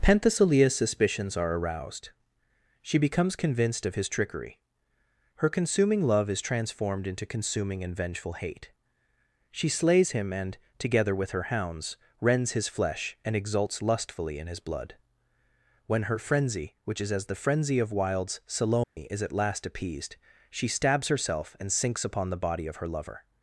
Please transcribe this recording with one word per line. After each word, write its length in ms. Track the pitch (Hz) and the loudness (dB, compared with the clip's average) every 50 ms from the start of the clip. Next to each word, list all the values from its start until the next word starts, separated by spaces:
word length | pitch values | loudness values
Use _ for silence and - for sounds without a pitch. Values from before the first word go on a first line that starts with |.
Penthesilea's 720 | - 196 202 208 - 226 - - 208 180 147 135 135 131 - | 8 8 6 8 6 4 6 6 6 6 8 8 8 6 6
suspicions 640 | - 117 - - - 110 98 - - 101 95 - | 2 0 -2 2 2 2 2 2 -2 -4 -4 -2
are 160 | 87 85 85 85 | -2 0 0 0
aroused; 560 | 85 85 82 80 80 73 - - - - - _ _ _ _ _ _ _ _ _ _ _ _ _ _ | 0 0 -2 -4 -4 -8 -10 -12 -14 -16 -18 _ _ _ _ _ _ _ _ _ _ _ _ _ _
she 160 | _ - - | _ 0 2
becomes 380 | 151 147 139 - - 175 185 - | 2 2 2 2 2 2 2 0
convinced 500 | - - 156 127 117 117 117 117 - - | 0 0 0 2 2 2 2 2 -2 -4
of 80 | 98 - | -2 -2
his 160 | - 95 - | -2 -4 -2
trickery. 500 | - - 104 - - 76 57 57 - _ _ _ _ _ _ _ _ _ _ _ _ _ _ _ _ | 0 -2 -2 -2 -2 -10 -10 -10 -14 _ _ _ _ _ _ _ _ _ _ _ _ _ _ _ _
Her 140 | - - 151 | 0 0 2
consuming 580 | - 185 175 - - - 196 208 214 208 170 | 2 0 -2 0 2 2 4 4 4 4 4
love 220 | 123 107 104 104 101 | 4 4 4 4 2
is 120 | 98 - | -2 -4
transformed 640 | - - 127 117 110 - - - 107 101 98 98 92 | -2 -2 -2 -2 -2 -4 -4 -4 -2 -2 -2 -2 -4
into 200 | 95 92 - 110 | -6 -6 -6 -8
consuming 580 | - - 113 104 - - 110 101 98 98 92 92 | -6 -6 -4 -4 -2 -2 -2 -2 -2 -4 -4 -4
and 140 | 90 87 | -6 -4
vengeful 360 | 87 90 87 87 - - 90 85 | -4 -4 -4 -4 -6 -8 -8 -8
hate. 380 | - 92 85 - - - - _ _ _ _ _ _ _ _ _ _ _ _ _ _ _ _ | -6 -8 -8 -8 -10 -18 -20 _ _ _ _ _ _ _ _ _ _ _ _ _ _ _ _
She 160 | - - - | -6 -2 -2
slays 440 | 151 - - - 165 175 185 185 - | -2 0 2 4 6 6 6 6 4
him, 200 | - 117 101 98 | 0 -2 -2 -2
and, 260 | 92 95 95 95 92 - _ _ _ _ | -2 -4 -4 -4 -6 -10 _ _ _ _
together 340 | - 120 117 113 107 101 98 | -4 2 2 2 4 2 2
with 180 | 95 98 - | 0 -2 -2
her 200 | - 92 85 - | -2 -6 -4 -2
hounds, 460 | 123 110 95 87 82 80 80 - - _ _ _ _ _ | -4 -4 -4 -4 -6 -8 -10 -10 -12 _ _ _ _ _
rends 320 | 113 120 127 123 123 117 - | 2 2 4 4 0 0 -2
his 160 | 117 104 - | -2 -4 -2
flesh 480 | - - 98 80 76 - - - - _ _ | -2 0 0 0 0 -4 -8 -10 -12 _ _
and 100 | 110 110 | -2 -2
exults 460 | 104 98 104 104 101 104 101 - - 104 | -2 -2 0 0 0 0 0 -2 -2 0
lustfully 560 | 107 113 113 - - - - 85 80 73 73 | 0 0 0 -2 -10 -6 -6 -6 -4 -4 -6
in 80 | 78 | -6
his 140 | 85 87 85 | -8 -10 -8
blood. 340 | _ 80 80 67 60 - - _ _ _ _ _ _ _ _ _ _ _ _ _ _ _ _ _ _ | _ -6 -4 -4 -6 -10 -14 _ _ _ _ _ _ _ _ _ _ _ _ _ _ _ _ _ _
When 160 | - 110 113 107 | 0 0 0 2
her 160 | 101 117 110 | 0 -2 -2
frenzy 580 | - - 147 143 143 127 110 90 76 - _ _ _ | 0 0 2 2 2 2 0 -4 -6 -8 _ _ _
which 160 | - 107 - | -6 -4 -4
is 100 | 101 101 | -2 0
as 140 | 104 98 95 | 0 -2 -2
the 100 | - 98 | -4 -8
frenzy 440 | - - 139 143 156 151 143 139 123 | -2 0 0 0 2 0 2 2 2
of 120 | 113 107 | 0 0
Wilde's 480 | 107 98 95 95 95 95 92 92 - - _ | 0 0 0 0 0 -2 -2 -4 -8 -12 _
"Salome" 580 | - - - 120 110 117 117 120 _ _ - 73 - | -10 -4 -2 0 2 2 2 0 _ _ -16 -10 -8
is 100 | 98 104 | -4 -4
at 120 | 107 - - | -4 -2 0
last 340 | 101 104 104 98 - - | 0 0 0 -2 -4 -8
appeased, 480 | 101 _ - 98 90 78 71 - - - _ _ _ - _ _ _ | -10 _ -6 -6 -6 -6 -8 -10 -12 -16 _ _ _ -20 _ _ _
she 200 | - - - 113 | -6 -4 -4 -2
stabs 400 | - - - 135 139 139 131 - | -2 0 2 2 2 2 2 0
herself 480 | 151 127 - - 85 78 78 - - - | -2 0 0 -2 -2 -4 -4 -8 -12 -10
and 140 | 98 98 - | -6 -4 -2
sinks 320 | - - 123 117 - - | 0 0 0 -2 -2 -4
upon 240 | 101 - 104 92 92 | -4 -2 -2 -2 -2
the 140 | 90 87 90 | -2 -2 -2
body 240 | 85 85 82 80 | -2 -2 -2 -4
of 100 | 80 78 | -6 -6
her 100 | - 90 | -6 -6
lover. 380 | 85 82 78 73 - - - _ _ _ _ | -4 -4 -4 -6 -8 -14 -16 _ _ _ _